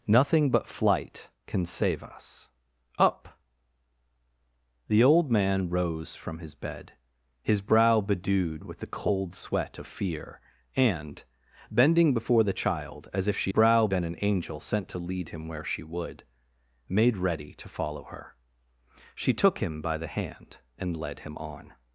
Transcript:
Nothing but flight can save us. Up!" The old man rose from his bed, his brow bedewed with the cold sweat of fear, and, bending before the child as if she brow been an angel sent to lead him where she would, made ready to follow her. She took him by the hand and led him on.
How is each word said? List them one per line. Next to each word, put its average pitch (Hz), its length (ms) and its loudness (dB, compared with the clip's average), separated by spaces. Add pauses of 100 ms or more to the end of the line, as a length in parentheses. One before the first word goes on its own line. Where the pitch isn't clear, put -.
Nothing 139 420 4
but 117 180 2
flight - 600 0 (160)
can 92 200 0
save 87 360 -2
us. - 480 -14 (480)
Up!" - 420 0 (1500)
The 110 160 4
old 151 260 4
man 98 400 2
rose 85 460 -2
from - 240 -8
his 78 160 -10
bed, - 380 -10 (500)
his 104 180 2
brow 113 400 4
bedewed 95 640 0
with 85 140 -10
the - 80 -6
cold 95 460 -2
sweat - 440 -4
of - 80 -10
fear, - 560 -6 (340)
and, 80 480 -2 (460)
bending 151 440 4
before 117 300 2
the 98 160 0
child 76 540 -4
as 98 140 0
if 101 100 0
she - 160 -2
brow 113 400 4
been 92 160 2
an 85 160 -2
angel 95 380 0
sent 104 320 -2
to - 80 -6
lead 90 300 -4
him 78 180 -8
where 80 180 -6
she - 200 -6
would, 80 400 -6 (640)
made 110 280 4
ready 82 380 -2
to - 140 -16
follow 76 360 -6
her. - 320 -14 (760)
She - 180 0
took 190 280 2
him 80 200 -2
by 80 160 -2
the 80 120 -6
hand - 500 -8 (180)
and 90 200 -4
led 76 240 -6
him 78 180 -10
on. 76 380 -10 (180)